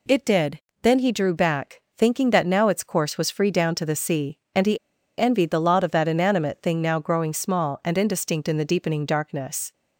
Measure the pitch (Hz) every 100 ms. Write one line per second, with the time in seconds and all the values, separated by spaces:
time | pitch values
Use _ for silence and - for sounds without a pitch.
0 | - 269 - 196 147 147 _ _ 226 262
1 | 254 208 190 165 170 143 - - _ -
2 | 226 240 254 208 165 190 220 175 - 180
3 | 151 - 160 - 202 180 165 175 156 151
4 | - 160 143 - _ 190 196 208 _ _
5 | _ - 240 226 165 160 170 185 180 165
6 | 156 160 185 196 147 - 180 165 160 160
7 | 151 165 160 156 - 180 151 139 - 170
8 | 208 190 - 160 147 151 151 175 160 151
9 | 147 151 151 151 143 - - _ _